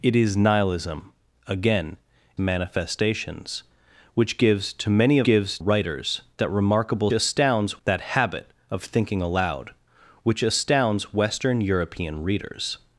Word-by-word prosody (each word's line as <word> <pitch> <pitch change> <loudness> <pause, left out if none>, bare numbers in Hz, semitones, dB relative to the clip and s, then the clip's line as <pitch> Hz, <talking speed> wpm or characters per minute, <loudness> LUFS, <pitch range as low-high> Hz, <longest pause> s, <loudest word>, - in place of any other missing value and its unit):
It 125 -2 +3
is 110 -4 +3
Nihilism, 95 -7 +1 0.3
again, 95 -3 -1 0.4
manifestations 95 +3 -3 0.5
which 115 -1 +1
gives 105 -4 +3
to 105 - -4
many 120 +8 +5
of 130 - +3
gives 105 -4 +3
writers 105 0 -1
that - - -1
remarkable 105 +2 +1
astounds, 110 -2 +2
that - - +1
habit - - -1 0.2
of' - - -6
thinking 105 -4 -1
aloud,' 90 0 -2 0.5
which 115 -1 +1
astounds 110 -4 +2
western 110 +3 +1
European 85 -5 -3
readers. 100 +3 -4
105 Hz, 115 wpm, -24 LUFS, 95-110 Hz, 0.5 s, many